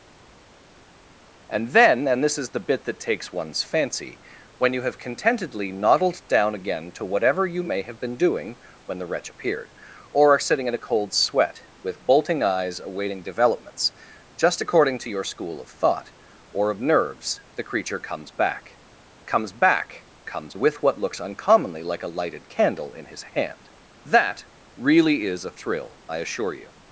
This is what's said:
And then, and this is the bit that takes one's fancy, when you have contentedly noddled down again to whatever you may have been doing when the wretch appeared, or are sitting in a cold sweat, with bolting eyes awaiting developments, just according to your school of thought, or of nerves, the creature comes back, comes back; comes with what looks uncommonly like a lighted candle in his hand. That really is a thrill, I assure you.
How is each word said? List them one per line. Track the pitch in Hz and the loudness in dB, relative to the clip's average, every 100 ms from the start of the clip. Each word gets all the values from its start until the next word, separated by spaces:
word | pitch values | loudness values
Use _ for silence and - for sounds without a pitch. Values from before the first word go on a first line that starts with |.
| _ - - - - - - - - - - - - - - | _ -20 -20 -20 -20 -20 -20 -20 -20 -20 -20 -20 -20 -20 -6
And | 110 117 | -4 2
then, | 190 233 123 139 | 6 6 6 2
and | 123 | 2
this | 147 151 | 0 -2
is | 123 | -4
the | 117 | -6
bit | 95 135 | -2 -2
that | - 107 | -2 -6
takes | - 104 - | -4 -4 -4
one's | 90 80 78 | -8 -6 -6
fancy, | - 160 135 - 67 - - - - - | -2 -2 -2 -4 -10 -16 -20 -20 -20 0
when | 127 | 0
you | 127 | 2
have | 123 - | -4 -6
contentedly | 127 120 220 240 160 107 98 | -10 0 0 0 -4 -6 -6
noddled | 95 104 147 180 165 - | 2 4 4 4 -2 0
down | 120 104 | 2 2
again | 104 95 82 87 | 0 -4 -4 -6
to | - | -10
whatever | 101 101 117 160 190 | -4 2 2 2 -2
you | 175 | -2
may | 175 98 | -4 -4
have | 95 113 | -6 -8
been | 120 123 | -8 0
doing | 170 92 85 120 - - - | 2 2 -6 -14 -20 -18 -10
when | 92 | -8
the | 87 | -4
wretch | 82 - | -6 -8
appeared, | - 127 73 53 - - - - | -8 -4 -4 -8 -20 -20 -20 -4
or | 139 147 | 4 6
are | 139 | 6
sitting | - 147 123 | 4 0 0
in | |
a | 117 | -4
cold | - 113 101 | 0 -2 0
sweat, | - - 139 101 - - - | -2 0 2 2 -2 -20 -8
with | 92 87 | -8 -4
bolting | - 143 151 160 | 4 4 4 0
eyes | 107 92 92 90 | 2 0 -2 -4
awaiting | - 95 101 98 | -8 -6 -4 -6
developments, | 90 90 120 107 - - - - - - - - | -8 2 2 2 -6 -4 -4 -4 -20 -20 -20 0
just | 170 - | 0 2
according | 202 170 139 127 | 2 4 4 0
to | 123 | -6
your | 98 | -6
school | 95 - 90 76 | -6 -8 -8 -8
of | - | -12
thought, | - 82 90 - - - - - | 0 0 0 -6 -20 -20 -20 -10
or | 98 104 | -2 -2
of | 101 | 0
nerves, | 135 147 78 67 - - - | 2 2 2 -6 -10 -10 -12
the | - | -12
creature | - 117 - 98 | -6 -6 -4 -8
comes | - 80 76 | -8 -12 -10
back, | - 95 - - - - - - - | -2 -2 -2 -14 -20 -20 -20 -20 -20
comes | - 120 107 | -2 -2 -2
back; | 107 185 104 - - - - | 2 2 2 -4 -16 -20 -20
comes | - 82 76 95 | -10 -10 -10 0
with | 139 151 | 0 4
what | 139 104 | 0 2
looks | 95 - | -4 -4
uncommonly | 98 101 - 220 117 80 | -10 -6 4 4 4 -6
like | 85 85 | -6 -6
a | 90 | -6
lighted | 85 87 76 - | -6 -6 -8 -12
candle | - 196 82 71 | 0 0 0 -8
in | 80 73 | -12 -16
his | - - | -16 -8
hand. | 160 85 - - - - - | -4 -4 -8 -20 -20 -20 -20
That | 143 220 120 101 - - - | 2 2 2 -4 -14 -20 -20
really | - 127 165 160 147 | -4 4 6 6 2
is | 101 90 | 0 -4
a | 87 | -8
thrill, | - 120 82 62 - - | -10 -4 -4 -6 -16 -8
I | 82 | -6
assure | 82 - 101 | -6 -4 -4
you. | 69 - - - | -6 -14 -20 -20